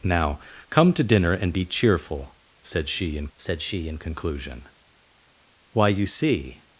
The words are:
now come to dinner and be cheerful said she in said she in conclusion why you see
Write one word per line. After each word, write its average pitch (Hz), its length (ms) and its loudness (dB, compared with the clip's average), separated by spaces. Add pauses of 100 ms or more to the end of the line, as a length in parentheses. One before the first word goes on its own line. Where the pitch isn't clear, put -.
now 82 360 0 (300)
come 175 240 6
to 156 100 2
dinner 98 300 4
and 92 200 0
be 92 120 0
cheerful 82 720 0 (280)
said 78 260 -4
she 78 280 -4
in 73 100 -6 (100)
said 82 240 -6
she 85 260 -6
in 78 100 -8
conclusion 69 720 -8 (1040)
why 104 160 4
you 98 180 0
see 107 560 -2 (160)